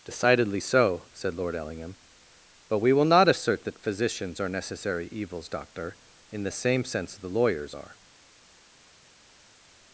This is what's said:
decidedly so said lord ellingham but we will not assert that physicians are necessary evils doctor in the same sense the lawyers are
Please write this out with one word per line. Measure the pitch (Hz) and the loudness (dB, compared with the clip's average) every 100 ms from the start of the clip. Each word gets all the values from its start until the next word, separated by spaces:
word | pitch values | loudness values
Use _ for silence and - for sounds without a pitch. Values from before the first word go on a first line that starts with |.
decidedly | - - 120 123 107 98 | -12 0 4 4 4 -2
so | - 131 110 87 - | 2 4 4 0 -8
said | - 98 | -6 -6
lord | 85 90 | -2 -4
ellingham | 82 78 80 82 95 _ - - - - - _ | -4 -8 -10 -12 -14 _ -20 -20 -20 -20 -20 _
but | 107 | 2
we | 120 | 4
will | 135 | 4
not | 156 175 180 | 6 6 6
assert | 135 - 98 | 4 0 -2
that | - - | -4 -6
physicians | - 98 117 - 95 85 | -6 -2 -2 -2 -8 -6
are | 95 | -6
necessary | 92 - 92 104 87 87 | -6 -8 -6 -4 -4 -6
evils | 110 98 87 - | -8 -8 -8 -8
doctor | 82 71 - 85 - - - _ | -10 -8 -10 -10 -10 -20 -20 _
in | 107 | -6
the | 98 | -6
same | - 123 127 | -2 0 0
sense | 123 107 - - | -2 -6 -6 -10
the | 92 | -4
lawyers | 101 120 80 73 | 2 2 0 -6
are | 71 69 - - _ _ - - - _ _ - - - _ - _ - _ _ _ _ | -12 -16 -20 -20 _ _ -20 -20 -20 _ _ -20 -20 -20 _ -20 _ -20 _ _ _ _